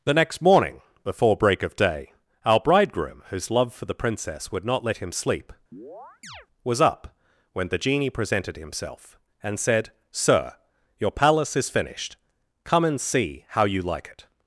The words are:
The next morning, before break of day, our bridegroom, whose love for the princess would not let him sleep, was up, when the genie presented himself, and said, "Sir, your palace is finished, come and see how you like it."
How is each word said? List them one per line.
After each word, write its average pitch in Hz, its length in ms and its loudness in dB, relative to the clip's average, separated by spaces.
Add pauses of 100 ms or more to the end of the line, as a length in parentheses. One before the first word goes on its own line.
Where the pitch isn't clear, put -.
The 143 120 0
next 160 260 0
morning, 156 400 4 (220)
before 101 340 2
break 98 240 4
of 87 140 -6
day, 80 380 0 (300)
our 110 160 4
bridegroom, 143 720 0
whose 95 220 -8
love 120 200 0
for - 140 -14
the 98 80 -6
princess - 580 -6
would 92 140 -6
not 123 180 -2
let 113 140 -4
him 90 140 -10
sleep, - 420 -6 (1080)
was 123 200 0
up, - 340 0 (380)
when 92 160 -4
the 92 80 -2
genie 139 320 0
presented 98 480 -4
himself, - 600 -14 (240)
and 104 160 -6
said, 113 340 0 (200)
"Sir, 78 400 2 (480)
your 104 120 -2
palace 151 440 2
is 139 140 -2
finished, - 480 -4 (480)
come 170 180 2
and 151 160 0
see 80 480 -2
how 107 180 2
you 95 160 0
like 85 300 -6
it." - 160 -20 (180)